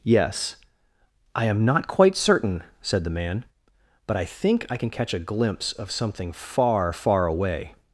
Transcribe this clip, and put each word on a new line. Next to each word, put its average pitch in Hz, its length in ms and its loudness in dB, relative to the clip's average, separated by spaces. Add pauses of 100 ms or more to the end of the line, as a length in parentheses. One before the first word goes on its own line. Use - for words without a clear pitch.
'Yes; - 520 2 (800)
I 117 100 0
am 107 180 2
not 139 240 2
quite 190 280 4
certain,' 95 480 0 (180)
said 95 220 0
the 82 60 -4
man, 87 360 -4 (640)
'but 107 100 -2
I 90 80 -2
think 220 440 -2
I 123 80 -4
can 117 140 -4
catch - 240 -4
a 90 60 -4
glimpse 104 520 -2
of 104 200 -10
something 98 400 -6
far, 107 600 0
far 95 340 2
away. 82 500 -2 (180)